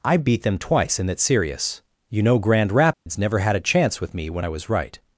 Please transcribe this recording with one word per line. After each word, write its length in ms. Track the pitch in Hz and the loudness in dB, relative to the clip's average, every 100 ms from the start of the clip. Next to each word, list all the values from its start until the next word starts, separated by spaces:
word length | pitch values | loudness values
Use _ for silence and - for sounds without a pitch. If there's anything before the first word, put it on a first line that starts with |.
I 140 | 131 175 | 2 2
beat 240 | 135 120 | 2 2
them 160 | 110 95 | 2 -2
twice 420 | - 156 90 - | 0 0 0 -2
in 60 | |
that 140 | 92 87 | -2 -2
serious. 640 | - 123 80 65 - - _ _ _ | 2 2 0 -4 -8 -8 _ _ _
You 140 | 107 | 0
know 160 | 107 123 | 2 4
Grand 320 | 101 110 101 | 4 2 4
Rapids 480 | 110 160 - - - | 4 2 0 -10 -4
never 180 | 104 104 | -2 0
had 160 | 101 | 0
a 40 | 101 | 0
chance 420 | - 180 135 - | 0 0 0 -2
with 140 | 87 | -8
me 160 | 92 80 | -6 -6
when 140 | 85 | -6
I 60 | 87 | -6
was 200 | 80 - | -8 -4
right. 300 | 104 71 - _ | -4 -4 -14 _